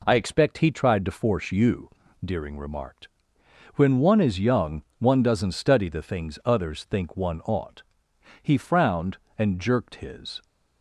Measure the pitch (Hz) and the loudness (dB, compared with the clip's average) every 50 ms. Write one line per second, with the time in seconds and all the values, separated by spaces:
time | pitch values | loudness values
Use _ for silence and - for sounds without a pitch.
0 | - 107 123 120 - - - - 151 - _ - 165 160 - - - 127 110 104 | 2 4 2 2 2 0 2 2 2 2 _ 0 0 0 2 2 2 2 2 2
1 | 92 92 - - - 113 98 78 - - 92 95 117 120 85 - - - _ _ | 0 -4 -6 -2 -2 -2 -2 -2 -4 -4 0 2 2 2 2 0 -6 -20 _ _
2 | _ _ _ _ - 87 92 82 73 73 73 73 73 76 73 71 69 - _ _ | _ _ _ _ -8 -6 -6 -6 -6 -8 -10 -10 -10 -8 -8 -10 -10 -12 _ _
3 | - - _ _ _ _ _ _ _ _ _ - - - _ - 143 135 135 127 | -20 -20 _ _ _ _ _ _ _ _ _ -20 -20 -12 _ 2 4 4 4 4
4 | 139 180 220 214 180 127 92 92 98 120 127 110 82 78 78 76 - _ _ _ | 4 4 4 4 4 2 0 0 0 2 2 2 0 -2 -4 -8 -10 _ _ _
5 | 110 123 135 131 117 123 117 90 107 92 85 - - - 139 123 101 85 - - | 0 2 2 4 2 2 0 0 -2 -4 -6 -2 2 2 2 2 2 -2 -6 -8
6 | - - 104 90 80 80 73 - _ 120 120 107 90 78 78 - - _ - 98 | -8 -6 -8 -6 -6 -8 -12 -6 _ -2 0 0 -2 -6 -8 -12 -8 _ -4 -4
7 | 90 78 - 95 92 87 82 80 - - - 76 - - _ - - _ _ _ | -4 -6 -6 -6 -4 -4 -4 -6 -6 -4 -4 -4 -6 -10 _ -20 -20 _ _ _
8 | _ _ _ _ _ - - _ _ - 147 123 - - 170 175 165 117 90 85 | _ _ _ _ _ -20 -20 _ _ 0 0 0 0 0 0 2 2 2 0 -2
9 | 85 95 90 - _ _ _ - 110 104 92 90 92 117 123 120 - _ - - | -4 -6 -8 -10 _ _ _ -2 -2 0 0 -2 0 0 0 0 -2 _ -18 -16
10 | - - - - - - - - _ _ _ _ _ _ _ _ | -14 -14 -14 -16 -16 -16 -16 -16 _ _ _ _ _ _ _ _